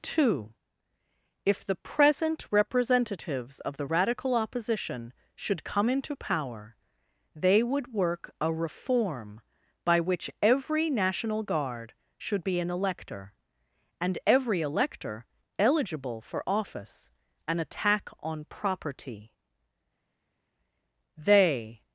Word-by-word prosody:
Two, 215 - +1 0.9
If 200 0 +1
the 195 - 0
present 300 - +3
representatives 210 - +1
of 140 - -6
the 145 - -3
radical 195 - +1
opposition 220 - -2 0.2
should 195 -6 -3
come 205 +3 +1
into 275 +3 -1
power, 115 - -4 0.6
they 185 +7 +5
would 255 0 -2
work 175 -4 -1
a 160 +1 +1
reform 160 - -2 0.4
by 170 0 +5
which 175 0 -1
every 275 +8 +3
National 215 -2 0
Guard 125 - -3 0.2
should 200 -4 -3
be 185 -2 0
an 175 0 -2
elector, 175 - -4 0.7
and 180 0 0
every 240 -9 +4
elector 145 - -2 0.3
eligible 170 - +1
for - - -6
office, 190 - -4 0.4
an 165 +1 0
attack 205 +5 +1
on 155 -1 -6
property. 140 - -6 1.8
They. 150 - +4
185 Hz, 105 wpm, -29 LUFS, 145-230 Hz, 1.8 s, they